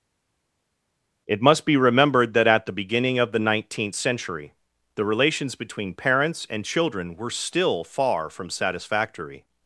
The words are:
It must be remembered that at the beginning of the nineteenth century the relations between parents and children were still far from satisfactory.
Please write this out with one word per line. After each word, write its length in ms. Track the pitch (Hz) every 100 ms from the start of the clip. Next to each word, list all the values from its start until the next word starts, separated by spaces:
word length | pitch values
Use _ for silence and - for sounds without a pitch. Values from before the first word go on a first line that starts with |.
| _ _ _ _ _ _ _ _ _ _ _ _ -
It 140 | 104
must 240 | 131 151
be 120 | - 143
remembered 560 | 127 120 147 127 117
that 140 | 113 113
at 200 | 110 -
the 40 |
beginning 460 | 98 95 117 127 127
of 140 | 117
the 80 | 110
nineteenth 560 | 107 107 - - 104
century 580 | - 135 120 - 82 73 _ _ _ _ -
the 100 | 104
relations 500 | 110 151 - 139 -
between 380 | 117 - 98
parents 540 | 87 135 131 151 160 -
and 140 | 110
children 520 | 104 165 165 101 87 85
were 140 | 117
still 540 | - - 170 180 92
far 440 | 82 - 131 92 78
from 220 | - 90
satisfactory. 920 | - 98 87 - 107 110 - 76 69 _ _